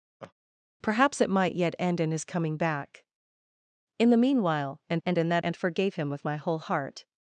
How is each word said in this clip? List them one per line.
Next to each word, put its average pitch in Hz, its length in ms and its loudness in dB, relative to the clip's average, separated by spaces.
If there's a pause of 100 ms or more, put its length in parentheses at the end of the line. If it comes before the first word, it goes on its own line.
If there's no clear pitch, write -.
(800)
Perhaps 247 400 0
it - 80 2
might 190 240 2
yet 170 240 0
end 175 220 -2
in 160 120 0
his 160 120 -4
coming 156 340 -4
back. 156 460 -4 (960)
In 233 100 6
the 233 80 8
meanwhile, 175 720 2
and 165 160 0
and 175 140 2
in 165 100 0
that 170 160 0
and 170 120 -2
forgave 190 380 -2
him 147 160 -4
with 143 140 -8
my 151 140 -4
whole 160 200 -2
heart. 151 480 -6 (200)